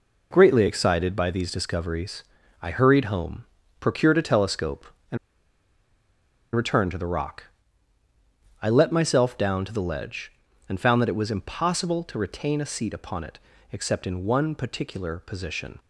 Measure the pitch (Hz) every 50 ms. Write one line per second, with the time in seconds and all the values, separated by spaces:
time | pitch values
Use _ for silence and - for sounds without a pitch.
0 | _ _ _ _ _ _ - 175 196 170 - 117 101 87 - - - 101 87 85
1 | 87 92 95 104 87 90 90 95 90 85 - 92 - - - 87 82 82 82 82
2 | 90 110 - - - _ _ _ _ _ _ _ - 85 87 - 127 131 139 139
3 | 131 101 104 87 82 78 78 - - _ _ _ _ _ _ _ - 120 - -
4 | - 160 156 165 156 - 123 107 101 95 - - 85 78 69 - - - _ _
5 | _ _ - 117 _ _ _ _ _ _ _ _ _ _ _ _ _ _ _ _
6 | _ _ _ _ _ _ _ _ _ _ - 117 117 - - 120 98 90 87 85
7 | 87 85 87 78 69 - - - - _ _ _ _ _ _ _ _ _ _ _
8 | _ _ _ _ _ _ _ _ _ _ _ _ - 110 113 131 160 156 165 165
9 | 160 - - 131 123 123 - - 101 98 95 95 95 95 110 110 90 87 80 67
10 | - - - - - - _ _ _ _ _ _ _ - 95 92 - 123 120 120
11 | 120 113 87 107 107 104 107 98 - - - - 165 175 180 - - 170 170 170
12 | 165 - - 113 101 90 - - - 147 147 147 147 - - - 120 101 - -
13 | - - 101 87 78 71 - - _ _ _ _ _ _ - 101 - - 110 -
14 | - 104 92 90 92 101 120 135 151 156 151 - - - - - 139 - - 98
15 | 92 82 80 87 _ - 107 90 92 78 - - - 60 50 - _